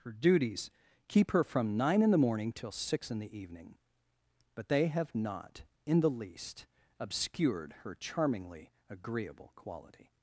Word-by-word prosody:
Her 120 - -11
duties 120 - +2 0.4
keep 210 0 +4
her 180 -4 +5
from 110 -8 -1
nine 155 - +4
in 220 0 +6
the 185 - +6
morning 115 -5 +2
till 115 -1 -10
six 150 +7 -4
in 115 - -4
the 105 0 -11
evening, 85 -4 -15 0.8
but - - -11
they 145 +3 +3
have 165 -1 -3
not, 110 -3 -6 0.2
in 165 +3 +4
the 160 -1 +4
least, 105 -9 -10 0.3
obscured - - -2
her - - -10
charmingly 95 - -4 0.2
agreeable 110 +3 -8
quality. - - -15
120 Hz, 155 wpm, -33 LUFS, 105-160 Hz, 0.8 s, in